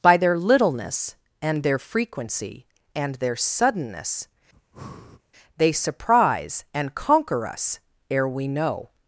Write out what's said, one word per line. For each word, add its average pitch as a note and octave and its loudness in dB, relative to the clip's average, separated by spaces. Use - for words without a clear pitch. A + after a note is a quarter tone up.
By F3 8
their F3 4
littleness E3+ 0
and D3+ -2
their C#3 2
frequency A#2 -6
and C#3+ -4
their B2 -2
suddenness, D3 -2
they D#3+ 4
surprise D3 0
and C#3+ -4
conquer E3 0
us - -8
ere C3+ 0
we C3+ -4
know. C#3 -4